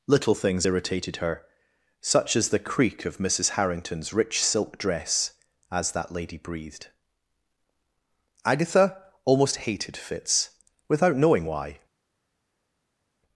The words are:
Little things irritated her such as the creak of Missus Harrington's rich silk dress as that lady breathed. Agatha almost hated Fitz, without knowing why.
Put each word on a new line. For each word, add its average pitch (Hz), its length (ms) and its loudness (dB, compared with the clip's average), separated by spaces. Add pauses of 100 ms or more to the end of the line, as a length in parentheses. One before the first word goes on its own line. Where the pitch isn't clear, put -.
Little 131 280 4
things 92 320 0
irritated 92 520 -2
her 85 260 -4 (580)
such - 360 2
as 110 140 2
the 104 100 2
creak - 440 0
of 85 140 -6
Missus 92 320 0
Harrington's 87 640 -4
rich - 280 0
silk - 380 -2
dress - 540 -4 (360)
as 87 220 -2
that 85 220 -6
lady 85 240 -8
breathed. 78 500 -12 (1600)
Agatha 170 580 2 (220)
almost 135 320 4
hated - 400 -6
Fitz, - 540 -4 (360)
without 151 300 2
knowing 131 320 4
why. 73 340 -6 (1600)